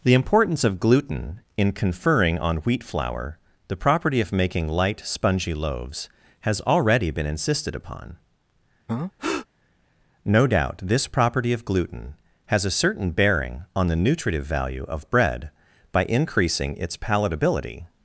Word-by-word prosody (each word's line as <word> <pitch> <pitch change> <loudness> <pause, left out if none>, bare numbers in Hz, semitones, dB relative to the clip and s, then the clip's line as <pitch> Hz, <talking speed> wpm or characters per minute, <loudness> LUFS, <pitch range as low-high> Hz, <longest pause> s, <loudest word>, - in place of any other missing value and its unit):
The 125 0 +7
importance 165 - +3
of 100 -6 +1
gluten 105 - +1 0.2
in 100 -2 +2
conferring 90 - +2
on 85 -1 -1
wheat 120 +10 -1
flour 65 - -6 0.3
the - - -5
property 140 -2 +2
of 110 - -2
making 90 -3 0
light 90 +6 -1
spongy 95 -4 0
loaves 70 -2 -6 0.3
has - - -1
already 80 - +3
been 75 -2 -4
insisted 140 - -2
upon. - - -13 2.1
No 110 +7 +5
doubt 110 -7 0
this 115 +8 +1
property 120 0 +1
of 120 0 -4
gluten 75 -8 -3 0.3
has - - +2
a - - -1
certain 90 - +1
bearing 80 -7 +1
on 95 -2 +2
the 80 - 0
nutritive 85 - 0
value 65 -3 -4
of 80 -1 -8
bread 60 +5 +2 0.4
by - - +3
increasing 90 - 0
its - - -6
palatability. 85 - -1
90 Hz, 135 wpm, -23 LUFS, 75-115 Hz, 2.1 s, The